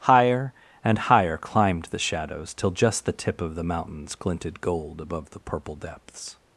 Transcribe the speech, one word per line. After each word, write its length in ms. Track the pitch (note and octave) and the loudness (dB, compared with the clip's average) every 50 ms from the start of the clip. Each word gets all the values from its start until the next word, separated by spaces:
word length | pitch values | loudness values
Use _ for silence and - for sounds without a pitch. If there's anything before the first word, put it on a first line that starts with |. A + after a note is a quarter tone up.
| - | 8
Higher 480 | - C3 B2 B2 B2 B2 B2+ C3+ C3+ _ _ _ _ - - - | 8 8 8 8 6 2 0 -2 -6 _ _ _ _ -20 -2 2
and 140 | A2+ A2 | 2 2
higher 400 | G#2 - - B2+ A2 F#2 E2+ D#2+ | 2 4 4 6 6 6 2 -2
climbed 520 | - - - - A2 G#2 G2 F2+ E2 D#2+ - | -4 -8 0 2 4 4 4 2 0 -4 -8
the 100 | - - | -6 -4
shadows 540 | - - - D#2+ D#2 D2 D2+ D2 D#2 - - | -4 -4 -2 -4 -6 -6 -8 -10 -10 -12 -6
till 180 | - - G2 | -2 -2 -2
just 340 | F2+ - A#2 A#2 - - - | 2 4 2 2 2 0 -4
the 60 | - | -4
tip 300 | - - - - - - | -4 -2 -4 -4 -4 -2
of 140 | F2 E2 D#2+ | -6 -6 -4
the 100 | E2+ E2 | -4 -4
mountains 500 | E2 E2 E2+ D#2 D2+ D#2 D2+ D2 D2 - | -2 -2 -4 -4 -8 -10 -12 -12 -12 -14
glinted 460 | _ - G2 G2 F2+ - E2 E2+ - | _ -4 -4 -4 -2 -6 -8 -8 -4
gold 400 | - F#2+ F2 E2 D#2 D2+ D2+ D#2+ | -2 -2 -2 -2 -4 -8 -12 -12
above 320 | D#2+ D#2 E2+ D#2+ D2+ - | -8 -6 -8 -8 -8 -10
the 80 | - - | -18 -16
purple 340 | _ - - D#2 - - D#2 | _ -6 -6 -6 -6 -10 -12
depths. 640 | D2 - E2 D#2 - _ - - - - - - _ _ _ _ | -12 -12 -14 -14 -16 _ -20 -18 -16 -16 -16 -18 _ _ _ _